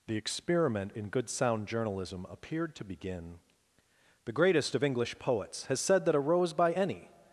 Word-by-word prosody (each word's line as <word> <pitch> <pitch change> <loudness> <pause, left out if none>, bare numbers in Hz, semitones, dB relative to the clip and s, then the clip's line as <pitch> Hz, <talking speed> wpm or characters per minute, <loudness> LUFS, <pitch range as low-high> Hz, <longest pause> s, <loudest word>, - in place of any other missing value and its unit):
The 110 -1 -2
experiment 115 - 0
in 105 -3 -8
good 125 0 -2
sound 120 -5 0
journalism 95 -4 -4
appeared 160 -1 -6
to - - -11
begin 90 -3 -10 0.9
"The - - -6
greatest 175 +1 +4
of - - 0
English 120 -5 0
poets - - -2
has 135 - -1
said 190 -1 +4
that 165 -2 +4
a - - +5
rose 170 +4 +2
by 170 -1 +4
any 170 - -2
125 Hz, 170 wpm, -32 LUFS, 100-165 Hz, 0.9 s, a